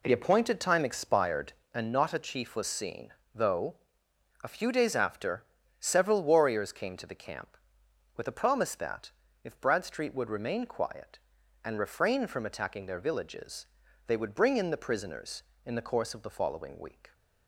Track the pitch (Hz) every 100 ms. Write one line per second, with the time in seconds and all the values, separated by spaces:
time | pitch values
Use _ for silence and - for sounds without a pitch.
0 | - 120 - 208 240 202 185 170 135 -
1 | - 104 90 73 71 - _ 123 113 127
2 | 156 165 - 135 117 110 98 - 98 -
3 | 58 - _ 110 110 90 127 - _ _
4 | _ _ _ _ - - 226 254 233 120
5 | 98 - 95 92 _ _ _ _ - 175
6 | 190 214 151 160 143 110 101 - 98 90
7 | 90 92 - 73 - _ _ _ _ _
8 | _ - 123 - 233 269 180 - 73 50
9 | - _ _ _ - - 131 170 180 -
10 | 151 131 113 107 117 214 247 - 92 -
11 | - - _ _ _ _ 113 107 101 -
12 | 185 269 240 135 110 - 107 104 95 90
13 | 123 139 80 - - - - _ _ _
14 | - 113 107 104 233 262 180 151 - 110
15 | 95 65 - - _ _ - 120 - 120
16 | 113 113 104 - 85 78 71 82 82 _
17 | - _ _ _